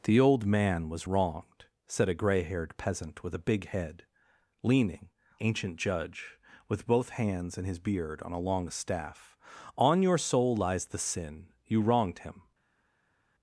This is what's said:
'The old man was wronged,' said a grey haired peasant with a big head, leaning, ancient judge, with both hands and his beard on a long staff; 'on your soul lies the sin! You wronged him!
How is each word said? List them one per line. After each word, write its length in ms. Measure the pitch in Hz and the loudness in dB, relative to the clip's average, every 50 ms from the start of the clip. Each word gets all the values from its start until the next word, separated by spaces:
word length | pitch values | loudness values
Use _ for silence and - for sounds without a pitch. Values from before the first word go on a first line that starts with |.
| - | 4
'The 160 | - 107 120 | 6 6 8
old 280 | 131 139 139 123 107 | 8 6 6 4 4
man 420 | 101 104 104 104 98 90 85 82 78 | 2 2 4 4 2 2 0 -2 -4
was 180 | 82 85 - | -6 -8 -4
wronged,' 600 | 92 95 98 95 85 82 85 - _ _ _ - _ _ _ _ | 0 2 2 2 2 -2 -8 -14 _ _ _ -20 _ _ _ _
said 240 | - - - 113 95 | -10 -2 0 0 0
a 60 | 87 | 0
grey 280 | 80 107 101 98 92 | 0 2 2 2 2
haired 340 | 85 80 95 85 80 78 - | 0 -2 -4 -6 -6 -6 -10
peasant 480 | - - 101 95 - 82 78 - - - | -6 -4 -4 -4 -4 -8 -12 -12 -10 -10
with 100 | 87 85 | -8 -8
a 100 | 90 - | -4 0
big 220 | - 110 101 90 | 0 0 0 -2
head, 380 | - - 95 85 78 80 87 - _ _ _ _ _ _ _ _ _ _ _ | -4 -6 -4 -4 -6 -10 -16 -20 _ _ _ _ _ _ _ _ _ _ _
leaning, 460 | - 113 131 135 120 92 80 - - - _ _ _ _ _ _ | 0 2 4 4 4 0 -2 -8 -16 -20 _ _ _ _ _ _
ancient 380 | 113 110 107 - - 95 82 | -2 0 0 0 -4 -6 -6
judge, 640 | 80 - 104 92 82 80 87 85 - - - - _ _ - - - _ | -4 -2 -2 0 -2 -4 -6 -10 -16 -18 -18 -20 _ _ -20 -20 -20 _
with 200 | _ 120 - - | _ -4 -4 2
both 240 | - 117 123 135 - | 2 2 2 2 -2
hands 460 | - - 117 104 95 90 87 87 - | -4 -2 -2 0 0 -2 -4 -6 -6
and 80 | - 92 | -6 -6
his 140 | 98 90 87 | -6 -6 -4
beard 420 | 90 107 101 90 80 78 78 78 82 | -2 -2 -2 -2 -2 -4 -8 -10 -8
on 100 | 87 90 | -8 -6
a 60 | 87 | -4
long 300 | 87 95 95 92 87 80 | -2 0 0 0 -2 -4
staff; 680 | - - - - 95 85 78 76 - - - - _ _ _ - - - - - - | -8 -8 -6 -4 -4 -4 -4 -10 -14 -18 -20 -20 _ _ _ -20 -20 -18 -18 -16 0
'on 260 | - 120 139 165 185 190 | 4 4 4 6 4 4
your 140 | 185 180 | 4 2
soul 400 | 151 - - - 127 123 123 120 | 2 0 2 2 2 4 4 2
lies 300 | 107 95 90 92 90 - | 2 2 0 0 -2 -4
the 100 | - - | -6 -8
sin! 560 | 98 - - - 92 82 73 73 78 87 - _ _ _ | -6 -6 -4 -4 -6 -8 -8 -12 -14 -18 -20 _ _ _
You 160 | _ 110 110 | _ 0 2
wronged 380 | 104 110 120 120 110 110 104 - | 4 4 4 4 2 0 -4 -8
him! 300 | - 85 - - _ _ _ _ _ _ _ _ _ _ _ _ _ _ _ _ _ _ _ _ | -12 -14 -14 -14 _ _ _ _ _ _ _ _ _ _ _ _ _ _ _ _ _ _ _ _